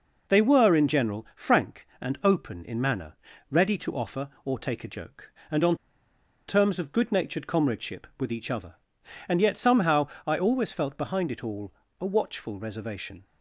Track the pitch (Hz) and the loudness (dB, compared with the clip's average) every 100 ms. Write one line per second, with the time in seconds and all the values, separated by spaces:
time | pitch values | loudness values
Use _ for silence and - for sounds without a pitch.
0 | _ _ _ 196 214 277 220 160 147 151 | _ _ _ 4 6 6 6 6 4 2
1 | 113 104 - _ - 220 101 - _ _ | 0 -4 -10 _ 2 2 2 -12 _ _
2 | 127 135 202 196 - 90 80 117 135 107 | -8 0 2 2 -2 -12 -6 -2 0 -2
3 | 78 - - - _ 147 190 202 - 139 | -6 -16 -20 -20 _ 2 2 0 -2 -4
4 | 110 135 139 _ - 131 - 117 104 - | -4 -6 -8 _ -6 -4 -4 -6 -8 -10
5 | 82 - - _ - 151 170 170 _ _ | -12 -16 -20 _ -4 2 2 0 _ _
6 | _ _ _ _ - 202 202 180 143 233 | _ _ _ _ -2 2 2 0 -2 -2
7 | 240 196 - 160 - 170 147 107 - 92 | 0 -2 -2 -6 -2 0 0 -2 -8 -10
8 | - - 127 117 - 117 85 - _ _ | -14 -8 -6 -4 -4 -8 -8 -20 _ _
9 | - - - 175 208 - 247 247 165 151 | -20 -18 -2 2 2 2 2 4 4 2
10 | 147 - - 156 190 262 214 - 139 - | 0 -6 -4 0 0 0 -2 -2 -4 -4
11 | 208 190 170 120 117 104 101 _ _ _ | -4 -2 -2 -4 -6 -6 -10 _ _ _
12 | 190 208 - - - 98 110 107 107 101 | -2 -2 -2 -8 -8 -8 -8 -8 -8 -8
13 | - 87 _ _ | -10 -14 _ _